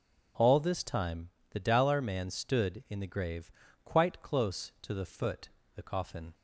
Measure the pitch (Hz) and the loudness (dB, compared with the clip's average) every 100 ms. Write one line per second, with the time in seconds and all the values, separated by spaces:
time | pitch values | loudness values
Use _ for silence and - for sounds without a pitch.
0 | _ _ _ - 120 147 160 180 - 113 | _ _ _ 4 6 6 4 -2 -2 -2
1 | 87 82 85 _ _ 104 98 120 139 143 | -2 -4 -10 _ _ -4 2 4 4 2
2 | 120 92 92 - - 131 95 87 - 101 | 0 -4 -4 -8 -2 0 0 -2 -10 -8
3 | 95 101 87 82 82 - - _ - 165 | -4 -4 -2 -4 -10 -20 -20 _ 0 2
4 | 175 - - 139 104 - - _ - 98 | 2 -2 -4 0 0 -2 -12 _ -8 -6
5 | 90 - 117 - - _ _ - - 95 | -6 -4 -4 -4 -14 _ _ -18 -6 -6
6 | 90 85 82 - | -6 -10 -12 -14